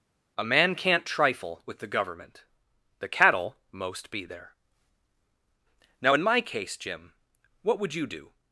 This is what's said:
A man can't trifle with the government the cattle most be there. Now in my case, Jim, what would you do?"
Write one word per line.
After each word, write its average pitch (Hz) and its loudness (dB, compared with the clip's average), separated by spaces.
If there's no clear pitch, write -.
A 107 -4
man 160 4
can't 170 0
trifle 120 0
with - -12
the 113 -10
government 95 -6
the 98 -8
cattle 110 4
most 95 -8
be 101 -8
there. 87 -16
Now 135 6
in 143 4
my 226 4
case, - -8
Jim, 85 -10
what 208 0
would 180 -4
you 160 -2
do?" 80 -12